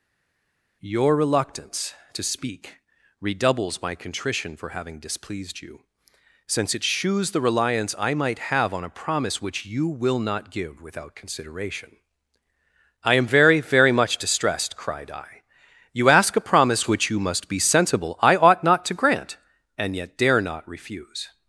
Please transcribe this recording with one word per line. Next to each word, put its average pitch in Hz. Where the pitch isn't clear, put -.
"Your 117
reluctance 143
to -
speak -
redoubles 101
my 87
contrition 87
for 85
having 82
displeased 90
you, 80
since -
it 117
shews 196
the 151
reliance 117
I 113
might 135
have 123
on 90
a 87
promise 143
which 98
you 127
will 127
not 107
give 80
without 76
consideration." -
"I 117
am 127
very, 147
very 131
much 120
distressed," -
cried -
I; -
"you 120
ask 170
a -
promise 127
which 107
you 107
must 92
be 98
sensible 107
I 156
ought 170
not 175
to 190
grant, -
and 95
yet 87
dare 123
not 82
refuse." -